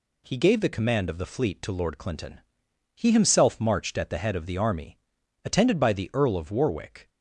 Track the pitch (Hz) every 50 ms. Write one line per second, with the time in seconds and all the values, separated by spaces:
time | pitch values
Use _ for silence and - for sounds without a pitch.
0 | _ _ _ _ _ - 139 123 160 180 240 226 208 - - - 110 117 120 107
1 | 92 85 80 87 90 - - - 131 101 85 _ - - 95 90 87 82 78 -
2 | - 95 80 73 - 71 - - _ _ _ _ _ _ _ _ _ _ _ _
3 | - 233 220 233 196 - - 185 147 117 - - 110 113 104 82 - - - -
4 | 85 - - 80 90 110 98 87 78 90 87 90 107 113 95 78 71 - - _
5 | _ _ _ _ _ _ _ _ _ - - 175 220 254 220 151 131 117 104 98
6 | 92 - - 131 143 127 98 87 78 76 98 117 151 135 82 69 55 - _ -
7 | - _ _ _